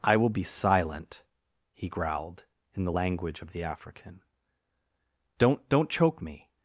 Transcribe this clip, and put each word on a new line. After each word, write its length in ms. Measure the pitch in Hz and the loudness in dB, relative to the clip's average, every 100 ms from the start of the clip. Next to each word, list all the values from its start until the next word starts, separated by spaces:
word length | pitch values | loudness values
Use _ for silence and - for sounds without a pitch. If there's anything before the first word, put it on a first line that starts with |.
"I 140 | 107 110 | 4 4
will 120 | 117 | 4
be 140 | 104 | 0
silent!" 800 | 87 - 98 92 82 76 - - _ _ _ _ _ | -4 0 4 4 2 -6 -14 -20 _ _ _ _ _
he 160 | _ 90 | _ -8
growled, 560 | - 80 76 80 87 _ _ _ | -4 -4 -4 -8 -16 _ _ _
in 100 | - | -4
the 80 | 92 | -2
language 520 | 87 92 87 85 80 | 0 -2 -2 -6 -8
of 100 | 85 | -12
the 120 | 87 | -8
African. 580 | 82 78 80 - 87 90 _ _ _ _ _ _ _ _ _ _ _ _ | -8 -8 -14 -20 -20 -20 _ _ _ _ _ _ _ _ _ _ _ _
"Don't 300 | 120 143 _ | 2 2 _
don't 200 | 143 156 | 0 2
choke 320 | - 165 160 | 2 2 0
me." 280 | 80 71 _ _ | -12 -12 _ _